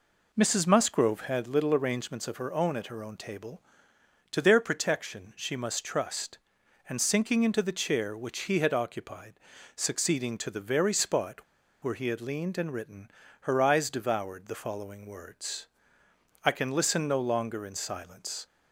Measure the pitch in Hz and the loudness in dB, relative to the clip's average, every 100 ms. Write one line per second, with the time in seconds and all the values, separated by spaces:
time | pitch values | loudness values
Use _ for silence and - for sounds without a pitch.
0 | _ _ _ - 214 208 165 208 - - | _ _ _ 4 4 4 6 6 6 4
1 | 113 107 - 127 120 143 151 147 131 123 | 4 2 -2 -4 0 0 4 4 2 -2
2 | - 120 127 110 127 165 170 127 101 113 | -4 -8 -8 -6 -4 0 0 0 -6 -10
3 | 107 107 - 101 110 160 _ _ _ _ | -10 -10 -10 -10 -12 -14 _ _ _ _
4 | _ _ _ - 156 226 226 151 - 156 | _ _ _ 4 6 6 4 -2 0 -2
5 | - 107 98 - - 135 117 - - 156 | -4 -12 -16 -10 -6 -4 -4 -4 -2 -2
6 | 107 - - - _ _ _ _ - 127 | -2 -6 -8 -14 _ _ _ _ -8 -2
7 | - 208 220 233 226 214 190 185 - 139 | 2 2 4 2 4 2 -2 -4 0 0
8 | 104 107 120 - - 190 151 135 117 - | 0 -6 -8 -8 0 2 4 2 -2 -6
9 | - 95 107 _ - - - - - 120 | -10 -16 -16 _ -20 -20 -20 -4 -4 0
10 | - 143 123 113 - 104 98 139 196 202 | 2 2 0 -4 -6 -6 0 2 2 2
11 | - 143 95 - _ _ _ _ 131 107 | 2 0 0 -12 _ _ _ _ -4 -2
12 | 127 113 117 147 175 185 165 123 107 101 | -2 -2 -4 -4 -4 -4 -4 -6 -8 -14
13 | 101 - - - - 131 135 147 143 127 | -18 -20 -20 -8 0 4 6 4 2 -2
14 | 113 110 95 92 98 113 117 104 101 101 | 0 0 -2 -12 -10 -8 -6 -8 -8 -12
15 | 101 98 87 - - - - _ _ _ | -14 -14 -14 -10 -8 -8 -12 _ _ _
16 | _ _ _ _ 151 - 131 139 160 170 | _ _ _ _ 0 2 0 2 2 0
17 | 151 135 123 117 117 110 101 95 - 92 | 0 0 2 0 0 -6 -8 -8 -8 -8
18 | 90 90 - - - _ _ | -10 -14 -10 -10 -12 _ _